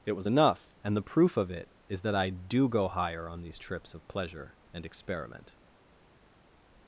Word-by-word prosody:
It 105 Hz, -, 0 dB
was 100 Hz, 0 st, -4 dB
enough; 145 Hz, +9 st, +5 dB
and 105 Hz, 0 st, 0 dB
the 105 Hz, -, +2 dB
proof 165 Hz, -, +4 dB
of 95 Hz, -3 st, +1 dB
it 85 Hz, -2 st, -9 dB, 0.2 s
is 95 Hz, -2 st, -6 dB
that 105 Hz, -2 st, 0 dB
I 95 Hz, -1 st, +3 dB
do 95 Hz, +9 st, +2 dB
go 110 Hz, -5 st, +2 dB
higher 85 Hz, -2 st, -3 dB
on 85 Hz, +1 st, -11 dB
these 85 Hz, -2 st, -11 dB
trips -, -, -9 dB
of -, -, -18 dB
pleasure -, -, -7 dB, 0.2 s
and -, -, -10 dB
experiment. -, -, -9 dB
95 Hz, 185 wpm, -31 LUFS, 90-110 Hz, 0.2 s, enough